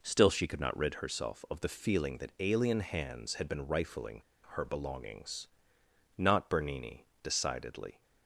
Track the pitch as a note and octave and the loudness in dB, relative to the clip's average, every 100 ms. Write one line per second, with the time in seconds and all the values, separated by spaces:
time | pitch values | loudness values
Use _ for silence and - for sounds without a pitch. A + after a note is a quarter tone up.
0 | - - G2 - F2 D2 C2+ - D2 - | 0 8 8 8 -2 -2 -2 0 0 0
1 | C2+ - A1+ - - - - - - F#2+ | -6 -4 -6 -6 -10 -4 -4 -2 0 2
2 | C#2+ B1+ C#2 - F#2+ A2 A#2+ A2 F#2+ E2+ | 0 -6 -10 -4 0 2 2 2 0 -4
3 | C#2 B1 A1 - D#2 D2+ C#2 D#2 E2+ - | -4 -8 -8 -4 -4 -4 0 0 0 -6
4 | G#1+ A1 _ _ - - C2 D2 C#2 C2 | -8 -10 _ _ -10 -8 -4 -4 -4 -6
5 | A1 G#1 - - - _ _ _ _ _ | -10 -12 -12 -12 -12 _ _ _ _ _
6 | _ - F#2+ G2+ - D#2+ D2 C#2 A#1 - | _ 2 6 6 4 0 2 -4 -8 -14
7 | _ _ D2+ - C#2+ B1+ A#1+ - G1+ - | _ _ -4 -2 0 -4 -8 -10 -12 -14
8 | _ _ | _ _